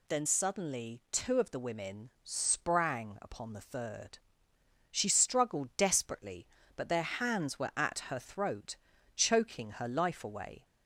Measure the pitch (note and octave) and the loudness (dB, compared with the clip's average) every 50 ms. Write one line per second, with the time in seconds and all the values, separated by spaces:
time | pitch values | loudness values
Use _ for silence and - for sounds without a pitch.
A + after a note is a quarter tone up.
0 | _ _ D#3+ D3 D3+ C#3+ - - G3 F#3+ G3 G#3+ F3+ D3+ C3 A#2+ A#2 A2+ A#2 A#2+ | _ _ 0 0 2 2 2 2 2 0 -2 -2 -4 -4 -4 -4 -6 -8 -10 -12
1 | _ _ - - - - B3+ B3+ A3 - - C3 B2 B2 A2+ G#2+ G2+ F#2+ G2 G#2 | _ _ -4 -2 0 2 4 4 4 2 -2 -4 -4 -4 -4 -4 -6 -8 -8 -10
2 | A2 B2+ _ _ _ - - - - - - - _ E3+ E3+ F3 E3+ D#3+ C3+ A#2 | -12 -16 _ _ _ -6 -4 0 2 2 2 2 _ 4 4 4 4 4 0 -2
3 | A2+ G#2+ G2+ - - - - - A#2+ A2+ G#2+ G2+ - - - B2+ A#2+ A2 G#2+ G#2 | -4 -8 -10 -14 -14 -14 -10 -10 -8 -8 -8 -10 -10 -8 -6 -6 -4 -4 -6 -10
4 | G#2+ - - - _ _ _ _ _ _ _ _ _ _ _ _ _ _ - - | -12 -14 -16 -20 _ _ _ _ _ _ _ _ _ _ _ _ _ _ 0 0
5 | - G3 - - - - - B3+ B3 A#3 - D3 C#3 B2 _ - G3+ F#3+ F#3 - | 2 4 6 4 4 6 6 4 4 4 2 -4 -4 -4 _ 2 4 6 6 2
6 | - - - - - G2+ F#2 F2 - _ - _ - _ _ - C#3+ - F3 E3+ | 2 0 -10 -8 -8 -10 -10 -10 -14 _ -20 _ -20 _ _ -8 -2 0 0 0
7 | E3 - - - B3 B3 A#3 G3 D#3 C3+ - - C3+ - _ - D3 - - - | 0 -2 -2 -2 0 0 2 0 0 -2 -2 -4 -4 -4 _ 0 0 0 0 -6
8 | - - C#3 B2 - - - F#3+ G3+ F#3 A#2 G2+ - - - _ _ _ _ _ | -6 -6 -6 -6 -8 -10 -4 -2 -2 -2 -2 -4 -8 -12 -14 _ _ _ _ _
9 | _ _ _ - - - A3+ A3+ A3+ - - - A#2 G#2+ G#2+ - B2 A#2+ B2 D3+ | _ _ _ 0 4 6 6 4 4 2 -6 -10 -10 -10 -6 -6 -4 -2 0 2
10 | F3 F3+ D#3+ - - G#2+ G#2 G#2 - - - - _ _ _ _ _ | 0 0 0 -4 -10 -10 -8 -10 -10 -12 -14 -18 _ _ _ _ _